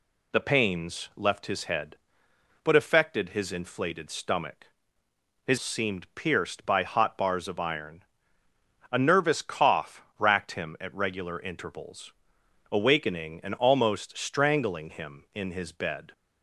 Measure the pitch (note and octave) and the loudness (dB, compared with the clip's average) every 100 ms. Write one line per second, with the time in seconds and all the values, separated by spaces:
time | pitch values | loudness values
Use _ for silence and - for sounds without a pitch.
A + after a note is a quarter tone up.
0 | _ _ _ A2+ - C#3 A2 E2+ E2+ - | _ _ _ -2 2 2 2 0 -6 -10
1 | - - G2+ G2 - G2 - E2 D2 - | -14 -2 0 0 -6 -8 -4 -4 -4 -16
2 | _ _ _ _ _ _ - D3+ - D#3+ | _ _ _ _ _ _ 4 4 6 4
3 | D#3 A2 F2+ G#2+ F#2 F2+ F2 - F2+ D#2+ | 4 -2 -2 -4 -4 -6 -8 -6 -6 -6
4 | D#2 - - F#2 D2+ - - _ _ _ | -10 -10 -2 -2 -2 -14 -20 _ _ _
5 | _ _ _ _ - C3 - - A2 F#2+ | _ _ _ _ -2 -2 -2 -4 -4 -4
6 | - - D#3+ A#2+ E2+ - - G2 F2+ A#2 | -10 -6 0 0 -2 -8 0 0 2 2
7 | A2 - G2 F2+ F2+ F2+ E2+ D#2+ D2+ E2+ | 0 0 -2 -2 -6 -6 -6 -6 -10 -18
8 | _ _ _ _ _ _ _ _ _ B2 | _ _ _ _ _ _ _ _ _ 0
9 | C3+ F#3 E3+ C#3+ - - C#3 F2 - - | 4 4 4 -2 -4 4 6 6 0 -16
10 | _ _ G#2 G2+ - - D#2+ D#2 F#2 F#2 | _ _ 2 2 0 -8 -8 -10 -12 -4
11 | G2 F#2 F2 E2+ F#2+ E2+ E2+ D#2 - - | -4 -4 -8 -8 -8 -10 -12 -12 -14 -16
12 | - _ _ _ _ _ _ G#2 A2+ D3+ | -20 _ _ _ _ _ _ 2 4 4
13 | A2 F2 D#2+ D#2+ G2 G#2 B2 C3+ A2+ G2+ | 2 -4 -8 -10 -10 2 4 6 4 0
14 | - - - - C#3+ D3+ A#2 E2+ D#2+ - | -8 -10 -6 0 2 2 -2 -6 -10 -12
15 | D#2 C#2+ _ G#2+ F#2+ F2+ E2+ - E2+ D2 | -12 -14 _ -8 -6 -6 -10 -6 -6 -6
16 | - _ _ _ | -12 _ _ _